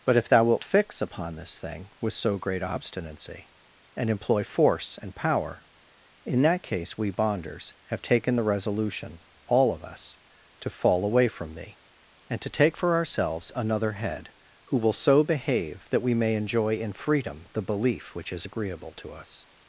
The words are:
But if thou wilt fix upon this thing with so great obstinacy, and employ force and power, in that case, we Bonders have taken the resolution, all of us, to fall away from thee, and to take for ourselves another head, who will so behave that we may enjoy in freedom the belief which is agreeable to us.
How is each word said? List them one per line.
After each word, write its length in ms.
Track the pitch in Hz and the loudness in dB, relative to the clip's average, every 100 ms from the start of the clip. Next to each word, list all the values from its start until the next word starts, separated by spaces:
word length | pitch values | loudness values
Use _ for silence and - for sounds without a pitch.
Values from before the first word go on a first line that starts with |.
But 140 | - 117 | 6 4
if 100 | - | 6
thou 160 | 117 | 6
wilt 200 | 117 117 | 6 2
fix 380 | - 196 208 - | 4 2 4 0
upon 340 | 95 - 85 | -2 -4 -6
this 240 | 80 85 - | -6 -4 -4
thing 300 | 82 78 95 - | -4 -10 -14 -6
with 140 | 110 | -2
so 240 | - 113 98 | 2 2 0
great 260 | 98 92 | -2 -2
obstinacy, 880 | 90 - - - 82 78 - 85 - - - - - | -2 -4 -4 -6 -8 -6 -8 -8 -18 -20 -20 -20 -14
and 140 | - 113 | -4 -2
employ 340 | 104 - 107 | -2 2 0
force 540 | 101 - 143 82 - - | 2 4 4 4 -2 -2
and 180 | 98 | -6
power, 500 | - 165 131 78 78 - - - - - - | -4 -2 0 -2 -10 -18 -20 -20 -20 -20 -16
in 160 | - 127 | -2 2
that 220 | 147 180 | 2 2
case, 340 | - 95 85 - | -2 -4 -2 -2
we 140 | 107 | -2
Bonders 640 | 92 110 101 78 - - - | 0 0 0 -6 -8 -10 -12
have 160 | - 110 | -8 -8
taken 360 | - 120 - | 2 2 2
the 80 | 123 | 0
resolution, 760 | 107 101 107 104 107 - - 82 - - - | 2 0 0 -2 -2 -4 -10 -16 -20 -20 0
all 260 | 123 127 | 4 4
of 100 | 82 | 0
us, 360 | - - - - - - - - | -8 -8 -8 -8 -14 -20 -20 -10
to 80 | - | -10
fall 360 | - 113 90 | 0 2 4
away 220 | 104 120 120 | 2 2 2
from 260 | - 80 | 0 -10
thee, 260 | 80 82 - _ _ - - _ | -10 -14 -18 _ _ -20 -20 _
and 120 | 117 | -6
to 80 | 113 | -4
take 280 | - 156 | 2 2
for 200 | - 175 | 4 0
ourselves 580 | 170 165 - 85 80 - | 2 0 0 0 -2 -4
another 380 | 127 110 107 107 | -4 -2 0 -2
head, 400 | 101 107 73 - - - - | -2 -6 -6 -12 -20 -20 -20
who 120 | - 127 | -4 0
will 160 | 110 | 2
so 300 | 104 - 143 | 4 6 6
behave 640 | 156 147 - 120 80 - - | 4 -2 0 -2 -2 -8 -2
that 120 | 120 | 0
we 100 | 123 | 2
may 220 | 117 113 | 2 2
enjoy 400 | 110 107 117 107 | 0 0 0 0
in 180 | 110 110 | -2 -4
freedom 540 | 95 - 151 120 73 87 | -6 0 0 0 -10 -8
the 100 | 110 | -6
belief 520 | 98 101 123 85 - | -2 0 0 0 -8
which 180 | - - | -10 -8
is 140 | 90 | -6
agreeable 480 | - 113 101 82 80 | -6 -4 -6 -6 -10
to 200 | - 76 | -12 -14
us. 340 | 78 - - - - | -12 -8 -10 -12 -20